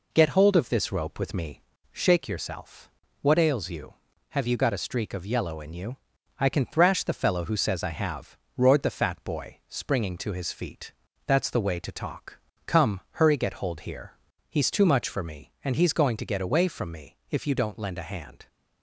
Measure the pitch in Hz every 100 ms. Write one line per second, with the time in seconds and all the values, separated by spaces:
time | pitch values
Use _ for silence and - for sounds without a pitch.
0 | _ - 156 190 202 180 123 113 - 92
1 | 78 - - 95 80 71 _ _ _ -
2 | - 175 - 87 - 82 - - - _
3 | _ _ 139 156 160 127 90 82 - -
4 | _ _ _ 143 120 120 123 104 - 123
5 | 110 95 95 120 90 80 78 85 101 135
6 | _ _ _ _ 139 151 123 - 180 190
7 | - - 113 90 82 107 - 90 87 82
8 | 95 78 - _ _ - 127 143 139 -
9 | 101 87 - 80 - - _ - - 131
10 | 101 90 - 90 85 - 80 - - _
11 | _ _ - 135 - 120 98 87 - -
12 | 92 78 - - _ _ - 170 131 95
13 | _ - 160 147 104 - 90 80 - 67
14 | - _ _ _ _ 156 - - 196 131
15 | - - 85 76 - _ 135 123 175 -
16 | 139 113 101 101 92 143 185 - 87 82
17 | 71 _ _ 143 151 127 107 104 101 90
18 | 82 92 76 - - _ _ _